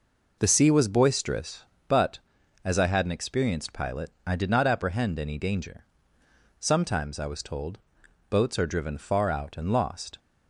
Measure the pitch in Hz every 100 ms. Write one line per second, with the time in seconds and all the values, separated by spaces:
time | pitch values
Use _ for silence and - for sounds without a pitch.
0 | _ _ _ _ 107 - 151 151 113 110
1 | 135 - - 62 - - _ _ _ 135
2 | 92 - _ _ _ _ 95 90 90 98
3 | 90 85 - 127 127 80 - - 65 64
4 | 80 _ - 90 92 120 135 117 92 98
5 | 117 78 76 76 92 98 76 - _ _
6 | _ _ _ _ _ _ - 160 175 90
7 | 73 71 73 73 - 71 78 101 _ _
8 | _ _ _ 104 123 - 85 87 76 73
9 | - 98 104 73 73 - 82 123 87 -
10 | - - _ _